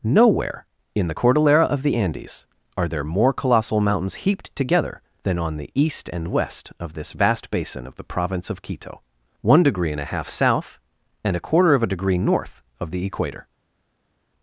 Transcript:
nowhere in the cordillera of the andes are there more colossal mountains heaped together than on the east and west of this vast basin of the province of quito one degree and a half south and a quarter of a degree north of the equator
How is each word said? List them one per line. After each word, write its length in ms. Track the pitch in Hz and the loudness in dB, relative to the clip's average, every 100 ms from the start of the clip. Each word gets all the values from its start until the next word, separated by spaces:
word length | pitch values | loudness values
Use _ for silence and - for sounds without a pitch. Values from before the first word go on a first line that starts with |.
nowhere 600 | 110 165 240 95 53 - _ _ _ | 4 6 6 4 -2 -8 _ _ _
in 140 | 107 87 | -2 -2
the 60 | |
cordillera 520 | 78 120 139 151 151 | 2 4 4 4 4
of 180 | 156 139 | 2 0
the 140 | 143 | 0
andes 500 | 120 92 65 - - _ _ _ - | 2 0 -2 -10 -16 _ _ _ -4
are 100 | 87 | -2
there 180 | 78 | -2
more 280 | 73 90 123 | -2 2 2
colossal 480 | - 127 117 110 107 | 2 2 2 2 0
mountains 460 | 104 98 95 - 196 | 2 0 -2 -2 -2
heaped 260 | 202 - | -2 -6
together 460 | - 127 170 82 - _ _ | -6 0 0 0 -8 _ _
than 160 | - 87 | -2 -2
on 180 | 82 76 | -2 -4
the 140 | 71 | -4
east 360 | 127 151 - - | 0 0 0 -4
and 160 | 85 82 | -6 -2
west 420 | 123 80 - - - | -2 -4 -8 -12 -10
of 140 | 87 | -8
this 200 | 80 - | -6 -8
vast 380 | - 101 117 - | 0 0 0 -4
basin 380 | 95 78 67 64 | -4 -2 -6 -12
of 100 | - | -14
the 80 | |
province 460 | - - 90 90 - | -8 -4 -2 -4 -4
of 140 | 95 | -8
quito 400 | - 87 - - _ _ _ _ | -8 -10 -10 -16 _ _ _ _
one 200 | 101 147 | 4 6
degree 300 | 151 95 82 | 6 2 -2
and 100 | 73 | -2
a 100 | 73 | -4
half 160 | 87 78 | -6 -6
south 520 | - 131 120 - - _ _ _ _ | 0 0 0 -4 -20 _ _ _ _
and 120 | - - | -2 -2
a 100 | - | 0
quarter 300 | 160 180 135 | 2 4 2
of 80 | |
a 40 | 110 | 2
degree 300 | 90 95 90 | 0 0 0
north 460 | 104 180 - - _ _ | 2 0 -4 -18 _ _
of 80 | 82 | -6
the 160 | 90 95 | -4 -4
equator 400 | - 80 - - _ _ _ _ _ _ _ _ _ | -4 -6 -6 -20 _ _ _ _ _ _ _ _ _